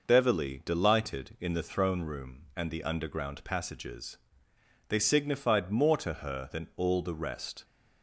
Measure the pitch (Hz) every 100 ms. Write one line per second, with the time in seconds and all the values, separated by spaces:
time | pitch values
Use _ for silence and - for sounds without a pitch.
0 | - 123 127 92 69 67 - 85 101 110
1 | 110 69 65 - 90 82 76 - 95 90
2 | 80 71 65 65 80 90 85 82 - 82
3 | 78 80 71 71 - 92 - 69 - 58
4 | - - _ _ _ _ _ _ _ 107
5 | - 147 143 143 123 107 92 110 151 156
6 | - 73 71 67 65 82 82 - 90 92
7 | 87 80 76 60 - - - _ _ _